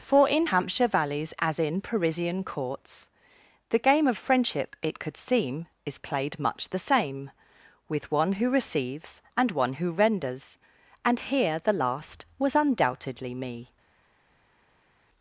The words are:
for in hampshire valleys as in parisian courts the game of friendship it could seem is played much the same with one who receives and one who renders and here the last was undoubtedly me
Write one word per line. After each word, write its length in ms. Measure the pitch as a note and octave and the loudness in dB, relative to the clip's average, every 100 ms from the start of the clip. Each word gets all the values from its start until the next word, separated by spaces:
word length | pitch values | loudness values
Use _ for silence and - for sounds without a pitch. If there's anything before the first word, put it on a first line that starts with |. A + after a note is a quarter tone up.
for 260 | - C#4 C#4+ | 6 6 6
in 200 | D4+ | 4
hampshire 480 | E4 F3+ F#3 - A#3+ | 2 2 0 0 2
valleys 440 | F3+ D3 D3 D#3+ - | 2 0 -2 -6 -2
as 180 | E3 D3+ | -2 0
in 220 | D#3 F3 | 0 -2
parisian 640 | - A3+ E3 D#3+ E3+ F#3 | -4 0 0 0 -4 -4
courts 680 | F#3+ - B2+ C3+ - - - _ _ _ _ _ _ | -6 -6 -6 -8 -12 -14 -14 _ _ _ _ _ _
the 100 | A3+ | 2
game 260 | C4 D4 D4 | 4 4 4
of 120 | G#3+ | 0
friendship 580 | - B3+ A#3+ D3 - - | 2 2 2 -2 -4 -4
it 180 | D#3+ - | -6 -4
could 160 | D#3 - | -8 -8
seem 520 | - B3+ C#3 C#3+ E3 _ | 0 0 2 -4 -8 _
is 140 | - - | -8 -8
played 400 | - C#3 C#3+ - | -4 -4 -4 -2
much 320 | C3 - - | -2 -2 -6
the 80 | F#3 | -4
same 540 | - C4+ D3+ C3+ C#3 _ _ _ - _ _ | 2 2 2 -6 -10 _ _ _ -20 _ _
with 240 | D3+ - | -4 0
one 220 | D3 E3+ | 2 2
who 160 | G3 B3 | 2 2
receives 720 | C4+ B3 D#3 B2+ C#3+ - - _ - | 0 0 -2 -2 -6 -10 -12 _ -2
and 120 | B3+ | 0
one 220 | D3+ B2+ | 2 0
who 180 | C3+ F3 | 0 -4
renders 680 | E3 G#3+ G#3 C#3 B2+ - - _ _ _ _ | 2 2 2 -4 -6 -10 -10 _ _ _ _
and 160 | A#3+ B3 | 0 0
here 380 | - C4+ F#3 D#3+ | 0 0 0 0
the 140 | - | 0
last 520 | G3 B2+ C3+ - - - _ | 2 0 -2 -8 -12 -16 _
was 180 | C4+ D4 | 0 2
undoubtedly 760 | D4+ A#3+ C3 B2+ - A#2+ B2+ | 2 2 2 0 -10 -8 -8
me 380 | B2+ B2+ A#2 A#2+ _ _ _ _ _ _ _ _ _ _ _ _ _ _ _ | -8 -8 -10 -14 _ _ _ _ _ _ _ _ _ _ _ _ _ _ _